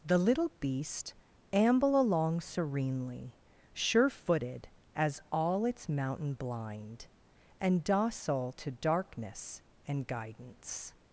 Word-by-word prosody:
The 180 +3 +5
little 255 - +3
beast 140 +1 -3 0.4
amble 255 +7 +6
along 170 -8 +3
serenely, 130 -7 -4 0.4
sure 235 +5 +5
footed 155 - -2 0.3
as 150 -2 0
all 170 +7 +2
its 245 -4 -3
mountain 140 -1 -2
blind, 115 -3 -8 0.5
and 185 -3 +3
docile 155 - +1
to 145 - -6
darkness 130 - -3 0.3
and 140 -2 -3
guidance. 120 0 -8
155 Hz, 100 wpm, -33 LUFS, 125-190 Hz, 0.5 s, amble